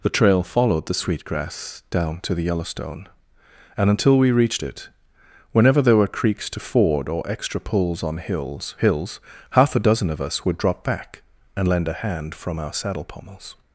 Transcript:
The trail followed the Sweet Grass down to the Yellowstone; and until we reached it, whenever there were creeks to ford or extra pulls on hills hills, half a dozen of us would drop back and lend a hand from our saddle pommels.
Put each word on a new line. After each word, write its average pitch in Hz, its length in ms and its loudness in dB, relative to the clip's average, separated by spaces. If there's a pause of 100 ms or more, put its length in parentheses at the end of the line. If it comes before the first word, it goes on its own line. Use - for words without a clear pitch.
The 107 80 -2
trail 98 320 4
followed 101 460 0
the 90 80 -2
Sweet - 280 -4
Grass - 680 -8
down 85 300 -2
to - 120 -4
the 85 100 -2
Yellowstone; 82 640 -6 (680)
and 101 140 4
until 135 260 6
we 131 140 6
reached 120 320 2
it, - 280 -10 (640)
whenever 131 280 6
there 120 140 6
were 101 260 2
creeks - 300 -2
to - 80 -10
ford 78 480 0
or 82 200 -4
extra - 320 -6
pulls 87 440 -2
on 80 140 -4
hills 73 600 -6
hills, 87 420 -2 (320)
half 135 220 4
a 123 60 2
dozen 104 320 0
of 71 100 -6
us - 240 -6
would 85 120 0
drop - 260 -2
back - 400 -8 (320)
and 95 120 0
lend 87 220 0
a 82 60 -4
hand 80 420 -6
from 80 240 -8
our 73 140 -8
saddle 87 320 -8
pommels. - 500 -18 (180)